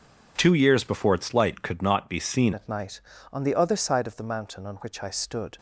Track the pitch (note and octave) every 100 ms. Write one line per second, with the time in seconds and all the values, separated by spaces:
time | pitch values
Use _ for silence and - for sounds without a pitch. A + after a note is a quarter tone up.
0 | _ _ _ - E3+ E3 C3+ B2+ - G#2
1 | G#2+ F2+ - A#2+ G2+ - - F2 F#2+ G2
2 | - F2 - C3 A#2+ G2+ - G#2 G2 -
3 | - - - C3+ C#3 - F3 G#3 - C3
4 | A#2 - A2+ A2 G#2 - G2 G2 A2+ -
5 | G2 - - A#2+ F2+ -